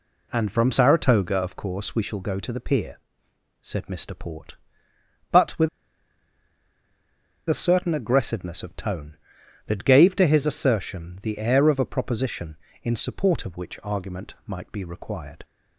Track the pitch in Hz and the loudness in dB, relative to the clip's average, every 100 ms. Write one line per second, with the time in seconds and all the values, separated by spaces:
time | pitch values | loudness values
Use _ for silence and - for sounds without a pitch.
0 | _ _ _ 117 107 117 120 - 127 160 | _ _ _ -2 0 2 2 4 4 4
1 | - 113 90 95 92 - 101 92 - - | 6 4 2 -2 -2 -6 -6 -2 0 0
2 | 101 101 98 95 - 120 - 131 73 - | -2 -6 -4 -4 -4 -6 0 0 -2 -12
3 | _ _ _ _ _ _ - 101 - 92 | _ _ _ _ _ _ -6 -6 -4 -8
4 | - 92 85 78 - - _ _ _ _ | -8 -8 -8 -10 -14 -20 _ _ _ _
5 | _ _ _ 180 175 - 160 _ _ _ | _ _ _ 4 4 0 0 _ _ _
6 | _ _ _ _ _ _ _ _ _ _ | _ _ _ _ _ _ _ _ _ _
7 | _ _ _ _ - 151 - 180 175 156 | _ _ _ _ -4 0 2 2 2 -4
8 | 110 131 - 104 87 - 90 - 110 87 | 2 2 2 -2 -6 -8 -8 -6 -4 -4
9 | 73 - _ - - _ - 95 135 131 | -8 -18 _ -20 -20 _ -6 -2 6 8
10 | 185 - 165 151 147 - 135 107 - 87 | 8 6 2 4 2 0 0 0 -2 -10
11 | 85 90 113 104 113 131 151 139 123 - | -10 -8 -6 -4 0 4 4 2 -2 -4
12 | - 113 123 - 80 76 _ _ 117 117 | -2 -2 -2 -4 -10 -12 _ _ -2 0
13 | - - 190 165 - 85 90 - 104 101 | -2 0 0 0 -4 -8 -8 -8 -4 -4
14 | 95 90 - - - 90 - 104 90 87 | -4 -8 -10 -14 -8 -8 -6 -8 -8 -10
15 | - 98 76 71 - _ _ | -8 -8 -8 -14 -20 _ _